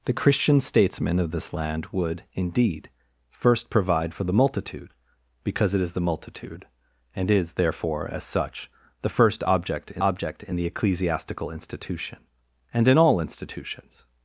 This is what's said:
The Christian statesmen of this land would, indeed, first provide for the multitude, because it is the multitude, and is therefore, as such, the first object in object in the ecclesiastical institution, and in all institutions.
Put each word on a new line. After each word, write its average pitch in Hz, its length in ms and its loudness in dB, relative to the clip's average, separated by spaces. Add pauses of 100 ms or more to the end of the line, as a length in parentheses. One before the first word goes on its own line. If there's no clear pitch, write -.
The 131 80 0
Christian 143 460 4
statesmen 90 600 2
of 82 120 0
this 85 220 -6
land 78 380 -4
would, 85 320 -2 (100)
indeed, 92 560 -2 (400)
first - 400 0
provide 87 440 0
for - 100 -6
the 90 100 0
multitude, 101 560 0 (540)
because 98 320 0
it 95 60 2
is 87 120 -2
the 92 80 -2
multitude, - 640 -6 (500)
and 92 140 -2
is 95 240 2
therefore, 80 580 -2
as 80 120 -6
such, - 480 -4 (320)
the 104 60 0
first 110 340 2
object 87 480 0
in 90 120 -2
object 87 460 -2
in 92 120 -4
the 85 120 0
ecclesiastical 85 840 -2
institution, - 680 -8 (540)
and 117 160 4
in 135 100 6
all 139 220 6
institutions. - 840 -10 (200)